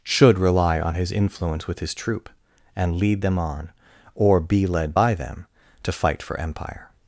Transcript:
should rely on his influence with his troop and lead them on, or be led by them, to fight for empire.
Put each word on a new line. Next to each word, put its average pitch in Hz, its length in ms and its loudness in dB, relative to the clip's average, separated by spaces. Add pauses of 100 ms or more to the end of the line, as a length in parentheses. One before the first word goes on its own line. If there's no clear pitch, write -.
should 113 360 6
rely 90 400 4
on 82 160 -2
his 90 160 -2
influence 87 560 -2
with - 120 -6
his 82 140 -8
troop - 360 -6 (460)
and 87 200 -2
lead 101 260 0
them 95 160 0
on, 78 320 -4 (460)
or 101 240 4
be 95 260 2
led 82 300 -2
by 107 220 2
them, 69 320 -10 (360)
to 85 100 -4
fight - 300 -2
for - 160 -8
empire. - 520 -10 (160)